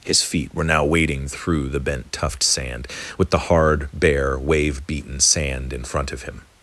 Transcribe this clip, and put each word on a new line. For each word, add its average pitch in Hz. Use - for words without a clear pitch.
His -
feet -
were 80
now 78
wading 73
through 71
the 71
bent 67
tuft -
sand, 62
with -
the 82
hard, 78
bare, 69
wave 73
beaten 69
sand 65
in 62
front 69
of 65
him. -